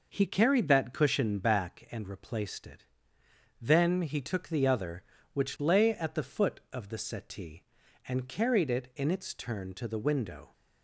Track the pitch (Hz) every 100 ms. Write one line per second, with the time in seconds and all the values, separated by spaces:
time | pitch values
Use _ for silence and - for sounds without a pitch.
0 | _ - 196 - 240 277 147 135 127 -
1 | 147 - 113 104 110 104 87 - - 113
2 | 98 98 - 113 101 - - 58 _ _
3 | _ _ _ _ _ _ 117 160 175 180
4 | 160 147 135 180 - 156 131 123 90 85
5 | _ _ _ 139 135 - 147 196 226 -
6 | 160 - 135 - 180 - _ 131 98 110
7 | - 104 - - 82 78 _ _ _ _
8 | - 127 127 - 240 233 135 123 127 -
9 | 143 190 - - - 104 95 92 113 107
10 | 123 147 104 73 71 _ _ _